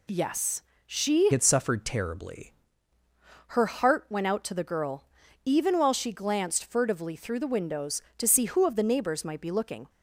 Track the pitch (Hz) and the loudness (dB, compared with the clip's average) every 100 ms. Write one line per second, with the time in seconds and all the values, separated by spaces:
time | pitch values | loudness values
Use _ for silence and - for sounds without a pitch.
0 | - 180 156 - - - _ _ _ - | -6 -4 -4 -4 -4 -6 _ _ _ -4
1 | - 311 392 135 - 135 - 113 - 117 | 2 4 4 4 4 4 2 -2 -2 -4
2 | 87 82 90 87 - _ _ _ _ _ | -4 -6 -12 -14 -18 _ _ _ _ _
3 | _ _ - - _ 240 220 - 247 311 | _ _ -20 -20 _ 0 0 4 4 4
4 | _ 202 190 202 - 180 165 165 147 139 | _ -2 0 -2 -2 -6 -4 -2 -4 -6
5 | _ _ _ _ 262 294 330 359 277 247 | _ _ _ _ 0 2 2 4 2 2
6 | 240 196 202 208 180 - - 240 240 175 | -4 -4 -2 -2 -2 -4 -2 -2 0 -2
7 | 165 156 - 240 277 240 165 156 147 - | -6 -8 -6 -6 -2 -2 -2 -4 -4 -8
8 | - - 233 - 220 359 370 220 214 262 | -10 -2 4 4 4 2 2 2 0 0
9 | 180 156 165 151 165 196 220 110 - _ | -2 -4 -6 -8 -4 -4 -4 -12 -14 _